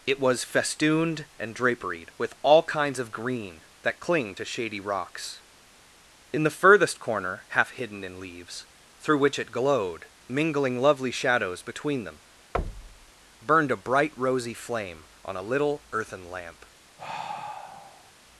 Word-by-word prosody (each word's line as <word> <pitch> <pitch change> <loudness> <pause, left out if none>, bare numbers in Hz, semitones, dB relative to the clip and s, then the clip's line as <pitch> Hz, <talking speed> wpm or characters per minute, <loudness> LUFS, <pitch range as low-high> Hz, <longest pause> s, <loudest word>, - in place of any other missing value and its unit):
It 135 - +2
was 130 -3 +2
festooned 155 0 +1
and 110 +2 -8
draperied 120 -8 -2
with - - -4
all 155 +3 +8
kinds 145 -4 -1
of 125 -4 -6
green 110 -9 -7 0.2
that - - -1
cling 145 - -1
to - - -9
shady 110 -3 -5
rocks. 100 0 -6 0.9
In - - 0
the 155 -1 +2
furthest 195 +5 +8
corner, - - -4
half - - +3
hidden 105 -6 -9
in 90 0 -13
leaves, 90 -2 -13 0.3
through 155 -1 +2
which 140 -1 +2
it - - -6
glowed, 140 0 0 0.2
mingling 140 -2 0
lovely 130 -2 +3
shadows 120 -7 0
between 140 -6 -5
them, 75 -4 -14 1.2
burned 150 -3 +4
a - - 0
bright 140 - +2
rosy 125 -2 -1
flame 100 -10 -7 0.2
on 95 - -8
a 90 +1 -9
little 145 +3 -1
earthen 105 -4 -5
lamp. 85 -1 -13
125 Hz, 135 wpm, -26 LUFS, 100-145 Hz, 1.2 s, all